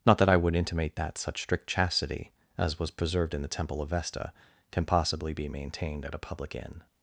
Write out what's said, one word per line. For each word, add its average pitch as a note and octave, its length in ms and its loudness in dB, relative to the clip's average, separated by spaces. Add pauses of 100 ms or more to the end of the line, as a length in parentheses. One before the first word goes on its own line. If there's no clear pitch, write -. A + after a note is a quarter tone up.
Not G#2+ 120 10
that F#2+ 120 8
I F#2 80 8
would E2+ 180 4
intimate E2 400 0
that D#2+ 220 -4
such - 260 -6
strict - 260 -4
chastity - 640 -2 (260)
as E2 220 0
was E2+ 120 -2
preserved E2 440 -2
in C#2+ 80 -4
the C#2+ 60 -6
temple D2+ 320 -4
of D2 80 -4
Vesta - 440 -4 (380)
can F2 140 0
possibly D#2+ 480 2
be D2+ 160 -6
maintained C#2+ 560 -6
at C2 100 -8
a - 40 -8
public C#2+ 360 -8
inn. - 280 -12 (200)